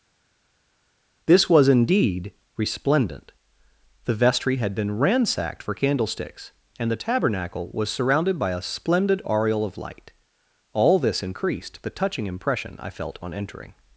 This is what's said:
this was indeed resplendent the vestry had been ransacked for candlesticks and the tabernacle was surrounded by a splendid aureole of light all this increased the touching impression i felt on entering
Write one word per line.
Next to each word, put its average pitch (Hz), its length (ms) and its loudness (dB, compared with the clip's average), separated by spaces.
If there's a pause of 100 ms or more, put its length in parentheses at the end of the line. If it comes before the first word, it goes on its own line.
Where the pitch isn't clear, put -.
(1300)
this 185 220 6
was 147 200 8
indeed 120 640 4 (240)
resplendent 110 760 0 (720)
the 117 100 0
vestry 127 420 2
had 104 180 -2
been 104 240 -2
ransacked 165 640 0
for 107 140 -6
candlesticks - 760 -4 (280)
and 113 120 -2
the 110 120 -2
tabernacle 95 720 -2
was 107 180 -2
surrounded 156 480 0
by 98 140 0
a 90 100 -4
splendid 190 640 0
aureole 107 400 0
of 95 120 -6
light - 360 -12 (600)
all 151 280 4
this 117 220 0
increased 95 600 -6
the 110 80 -6
touching 123 380 -4
impression 92 500 -4
i - 120 -10
felt - 300 -8
on 87 140 -8
entering - 400 -10 (220)